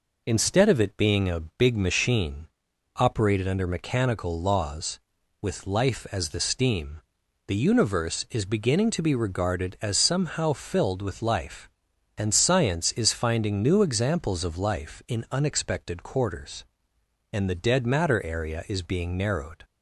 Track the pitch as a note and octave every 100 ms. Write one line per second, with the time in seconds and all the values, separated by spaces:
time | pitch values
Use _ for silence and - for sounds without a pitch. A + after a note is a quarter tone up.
0 | _ _ - A2+ - F3 G#3+ C#3+ G2+ -
1 | G#2+ G2+ F#2 E2 D#2+ _ B2+ A2+ F#2 -
2 | - A#2+ D#2 C#2+ D#2 _ _ _ _ -
3 | B2 - G#2 G2 F#2 F#2+ F2+ F2+ - B2+
4 | B2+ G#2+ F2+ E2+ F2+ G2 D2+ D2+ - -
5 | _ _ _ _ G#2 - - G2+ C3 -
6 | - G2 E2+ F2 - - B2+ G2 C#2+ D#2
7 | _ _ _ _ - G2+ D#3 B3 B2 F#2
8 | E2 - - A#2 F#2+ A2+ A2 D#3+ A3+ -
9 | D#3+ B2+ A2 F#2 F2+ F2+ F#2 - G#2+ F#2+
10 | - F3+ E3+ - D#3+ C#3+ - F#3+ A#2 F#2
11 | G2 - A2+ G#2 C#2 - - _ _ _
12 | _ - A2 - - F#3 B2+ E2+ - -
13 | A2 - A#2 A#2 G#2+ G2+ A#2 G3+ F#3+ G#2+
14 | A#2+ E3+ - F2 F2 E2 G#2 G2 D#2 -
15 | - A2+ - C3 D3 - - F#2 - F2+
16 | - C3+ A2+ E2 - - - _ _ _
17 | _ _ _ G#2+ F#2+ F2 A#2 C3 A#2 C#3
18 | E3+ A2 E2 E2 D#2 D#2+ - F#2+ F2 F2+
19 | E2+ F2+ G#2 F2+ C#2 - - _